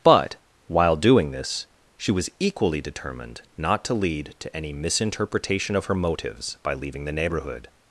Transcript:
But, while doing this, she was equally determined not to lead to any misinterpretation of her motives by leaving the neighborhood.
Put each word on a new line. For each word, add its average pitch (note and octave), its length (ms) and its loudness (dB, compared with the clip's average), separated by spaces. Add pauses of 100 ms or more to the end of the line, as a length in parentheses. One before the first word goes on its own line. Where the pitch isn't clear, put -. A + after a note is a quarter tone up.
But, A#2+ 340 6 (300)
while E2+ 280 6
doing A2+ 360 6
this, - 360 -8 (300)
she - 140 -2
was F#2 180 0 (100)
equally G2 420 0
determined B1 600 -12 (160)
not E2+ 280 0
to - 80 -2
lead E2 460 -2
to - 160 -12
any D#2 180 -8
misinterpretation G2 1000 -2
of G2 100 0
her G2 100 0
motives E2+ 680 -4
by C#2+ 100 -2
leaving C#2 320 -8
the D2+ 60 -4
neighborhood. D2+ 560 -4 (240)